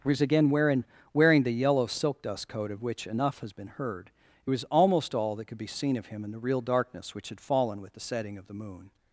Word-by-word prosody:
He 140 - -2
was 145 -1 +2
again 150 +1 +5
wearing 145 -3 +3 0.3
wearing 155 -1 +7
the 125 - -1
yellow 130 +2 +3
silk 145 +4 -2
dust 100 -2 -7
coat 105 -1 -6
of 100 +1 -11
which 120 -2 -5
enough 140 +5 -2
has 110 -4 -11
been 100 0 -14
heard; 105 -6 -8 0.4
it - - 0
was 130 -3 0
almost 170 -1 +4
all 110 -1 -1
that 110 0 -11
could 120 - -13
be 110 -1 -9
seen 135 +3 -2
of 110 - -10
him 105 -2 -10
in 105 - -9
the 110 - -11
real 130 +2 -1
darkness 125 -1 -2
which 105 -4 -11
had - - -14
fallen 125 -7 0
with 95 - -17
the - - -18
setting 105 -5 -6
of 95 - -21
the 105 - -18
moon. 100 -2 -13
120 Hz, 255 wpm, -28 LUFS, 105-140 Hz, 0.4 s, wearing